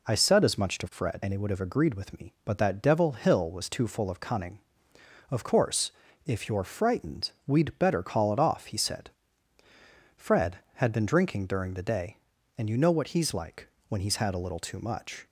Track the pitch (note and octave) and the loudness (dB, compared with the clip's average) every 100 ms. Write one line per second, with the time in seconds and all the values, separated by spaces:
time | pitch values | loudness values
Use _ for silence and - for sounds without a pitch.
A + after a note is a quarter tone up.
0 | - G#2+ - G3+ C#3 - F#2+ - F#2 - | 0 2 6 6 6 2 -2 -2 -8 -4
1 | F2+ F#2 G2 G2 G#2 G2 F#2+ B2+ D#3+ G2 | -4 -2 -4 -2 -2 -2 -2 2 2 0
2 | G2 - G2 _ - G#2 G2+ G2 C3+ D#3 | -10 -12 -16 _ -6 2 2 4 2 4
3 | E3+ A#2 F#3+ B2 E2 F#2 - - A2+ - | 2 2 2 4 2 -6 -8 -2 -2 0
4 | G2 F#2 - A2+ F2+ G2+ _ _ _ - | -4 -4 -4 -4 -4 -12 _ _ _ -20
5 | - - - B2+ - A3 - - - _ | -20 -20 -6 -6 2 2 2 0 -4 _
6 | - _ - A#2 - G#2 F#2 - A3+ B3 | -20 _ -4 -4 0 -2 -2 0 0 0
7 | D#2 C2+ - _ - D3 C#3+ - F#3 F2+ | -4 -8 -10 _ 0 2 2 2 0 2
8 | F2+ A#2 G#2+ G#2+ D3+ - - - - F2 | -2 0 2 2 2 0 -6 -4 -4 -4
9 | - _ _ _ _ _ _ - - - | -12 _ _ _ _ _ _ -20 -20 -20
10 | _ _ - G#3 E2+ - _ - A#2+ A2+ | _ _ 2 2 2 -4 _ -2 0 2
11 | G#2 D#3+ F#3 G2+ F#2+ F#2+ F#2 F#2 F#2 G#2+ | 2 2 2 -2 -2 -2 -2 -4 -2 -2
12 | F2 - _ _ _ - A2 A#2 E3 E3 | -4 -12 _ _ _ -6 -2 2 4 2
13 | C3 E3+ D#3 F#2+ E2 - - _ _ G#2 | 0 -2 -2 -4 -6 -14 -20 _ _ -4
14 | G#2 - G#2+ F2+ F2+ F2 - F#2+ A2+ G#2+ | -2 0 0 -2 -4 -6 -8 -8 -6 -6
15 | - - - | -8 -16 -16